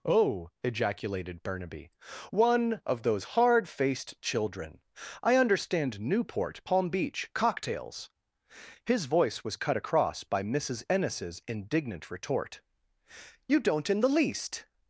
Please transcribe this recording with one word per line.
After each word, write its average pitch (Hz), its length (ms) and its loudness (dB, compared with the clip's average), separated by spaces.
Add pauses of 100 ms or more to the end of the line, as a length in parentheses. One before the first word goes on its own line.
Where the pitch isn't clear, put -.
"Oh!" 135 460 2 (140)
ejaculated 101 800 -2
Burnaby. 87 480 -8 (400)
"One 233 560 4
of 120 160 0
those 107 340 0
hard 233 320 6
faced - 560 -2
children! 92 560 -4 (460)
I 240 100 6
understand 175 640 2
Newport, 110 680 -2
Palm 185 260 2
Beach, - 420 -2
cocktails" 101 800 -4 (760)
His 220 200 2
voice 139 360 2
was 107 140 -6
cut 131 220 0
across 104 440 2
by 98 200 0
Missus 120 480 -4
Ennis's 120 580 -2
indignant 110 640 -4
retort. - 500 -4 (880)
"You 294 100 4
don't 156 300 2
in 202 140 2
the 269 120 4
least!" 233 520 0 (240)